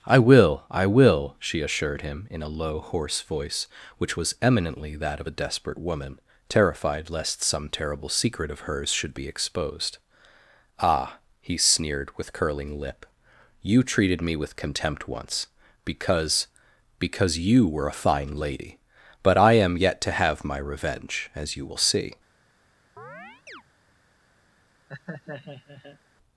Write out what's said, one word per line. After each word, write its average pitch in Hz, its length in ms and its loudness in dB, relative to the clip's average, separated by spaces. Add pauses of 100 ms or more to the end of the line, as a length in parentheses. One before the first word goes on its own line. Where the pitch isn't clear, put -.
"I 117 120 6
will, 110 540 8
I 92 160 2
will," 101 500 6
she - 240 -4
assured 71 400 -4
him 76 300 -8
in 80 100 -8
a 78 80 -8
low, 78 300 -4
hoarse - 420 -6
voice, - 460 -6 (320)
which - 180 -4
was 85 240 -2
eminently 82 540 0
that 73 240 -6
of 78 100 -10
a 78 40 -8
desperate - 480 -8
woman, 73 420 -6 (280)
terrified 80 640 2
lest - 320 -6
some 73 260 -4
terrible 73 400 -6
secret 82 420 -2
of 73 100 -12
hers 71 300 -6
should - 220 -4
be 67 140 -10
exposed. - 720 -6 (800)
"Ah!" 78 400 0 (220)
he 87 160 -4
sneered 73 600 0
with - 160 -10
curling 73 460 -4
lip, - 280 -10 (540)
"you 113 220 4
treated 92 380 2
me 82 160 -2
with 76 180 -6
contempt 76 540 -4
once, - 400 -8 (360)
because 80 600 0 (540)
because 87 360 0
you 104 300 6
were 73 220 -2
a - 140 -8
fine 71 340 0
lady, 73 420 -8 (460)
but 92 120 6
I 107 180 8
am 90 220 4
yet 90 260 2
to 95 100 -2
have 78 320 0
my 69 140 -4
revenge, 71 760 -6
as 73 220 -8
you 139 100 -10
will - 140 -12
see. - 360 -2 (4000)